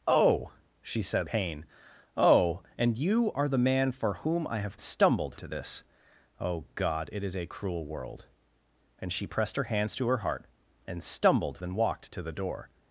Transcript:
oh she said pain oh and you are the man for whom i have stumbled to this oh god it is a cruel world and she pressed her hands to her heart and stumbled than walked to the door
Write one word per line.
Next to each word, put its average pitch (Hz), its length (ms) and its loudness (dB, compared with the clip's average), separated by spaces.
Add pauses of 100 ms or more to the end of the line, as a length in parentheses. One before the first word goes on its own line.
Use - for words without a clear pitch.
oh 156 440 4 (300)
she - 220 -4
said 92 260 0
pain 82 420 -2 (500)
oh 92 460 6 (160)
and 117 220 2
you 214 320 2
are 143 180 -2
the 131 80 0
man 131 340 2
for 107 240 -2
whom 165 300 -2
i 110 140 -4
have 101 200 -6
stumbled 95 600 2
to 82 140 -12
this 71 340 -6 (580)
oh 90 260 -2 (100)
god 80 360 -2
it 98 120 -4
is 92 120 -4
a 87 120 -2
cruel 85 400 -4
world 64 400 -8 (720)
and 92 120 -4
she - 140 -4
pressed - 320 -2
her 135 60 -2
hands 104 320 0
to 120 120 -2
her 123 120 0
heart 78 260 -4 (420)
and 90 160 -6
stumbled 92 600 2
than 90 160 -6
walked 104 380 -2
to 90 100 -6
the 80 100 -4
door 85 380 -6 (200)